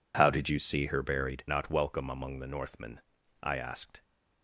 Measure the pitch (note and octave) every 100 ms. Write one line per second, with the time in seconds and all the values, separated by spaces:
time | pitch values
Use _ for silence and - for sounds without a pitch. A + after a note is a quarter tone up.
0 | _ - D2 C#2+ C#2+ D2 - D2+ C#2 C#2
1 | C2+ C2+ C2 C2 - D2 - D2+ D2 D2
2 | C2 C2 C2 C2+ C2 C#2 C2 - A1+ -
3 | _ _ _ _ - C2+ B1 - - -
4 | _ _ _ _